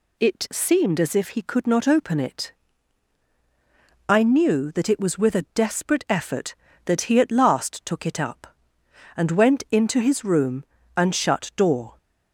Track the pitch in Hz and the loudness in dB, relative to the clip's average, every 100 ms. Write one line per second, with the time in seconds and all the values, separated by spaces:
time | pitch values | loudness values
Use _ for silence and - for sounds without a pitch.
0 | _ _ 220 - - - - 359 262 160 | _ _ 0 0 -12 -8 0 2 2 0
1 | 160 202 190 - - 247 233 233 269 311 | 0 0 -2 -8 -4 -4 0 0 2 0
2 | - 156 131 - - _ _ _ _ _ | 0 -4 -4 -8 -14 _ _ _ _ _
3 | _ _ _ _ _ _ _ _ _ _ | _ _ _ _ _ _ _ _ _ _
4 | - 208 226 269 339 151 147 170 170 202 | 0 2 4 4 4 0 -2 -4 -2 0
5 | 190 - 220 190 - - 220 - - 302 | -2 0 0 0 -4 -2 -2 -4 -2 -4
6 | - 185 - 123 - - _ _ - 175 | 0 -4 -4 -8 -8 -18 _ _ -4 -4
7 | - 233 - 233 254 135 - - - 170 | 2 2 2 2 2 2 -4 -12 -8 -6
8 | 165 - 135 - - _ _ _ _ _ | -6 -4 -6 -8 -20 _ _ _ _ _
9 | - - 165 170 233 277 - 220 220 262 | -14 -4 -2 4 4 2 0 0 2 0
10 | 233 277 208 165 131 131 - _ _ - | 0 -2 0 0 0 -4 -12 _ _ -2
11 | 180 170 - 139 - - 185 127 113 _ | 0 0 -2 -2 -4 0 0 0 -6 _
12 | _ _ _ | _ _ _